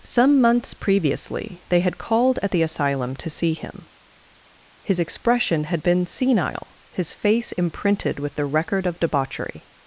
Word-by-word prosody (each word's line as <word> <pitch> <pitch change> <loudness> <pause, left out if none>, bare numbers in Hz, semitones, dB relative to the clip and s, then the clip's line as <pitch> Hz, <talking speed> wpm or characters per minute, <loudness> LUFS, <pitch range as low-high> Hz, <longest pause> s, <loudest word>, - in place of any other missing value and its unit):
Some 265 +3 +5
months 235 0 +3
previously 195 +1 -1
they 175 -1 +4
had 180 0 -2
called 245 +3 +1
at 200 - -2
the 170 -3 +2
asylum 140 -5 -1
to 165 - -6
see 165 +1 +1
him. 160 - -11 0.9
His 195 -4 +1
expression 170 -2 +1
had 165 -1 -3
been 175 0 +2
senile, 255 -1 0
his 180 -4 +1
face 220 +3 +1
imprinted 180 0 -1
with 145 0 -5
the 145 - -1
record 165 +6 -1
of 175 -1 -3
debauchery. 140 -5 -3
180 Hz, 150 wpm, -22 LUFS, 160-215 Hz, 0.9 s, Some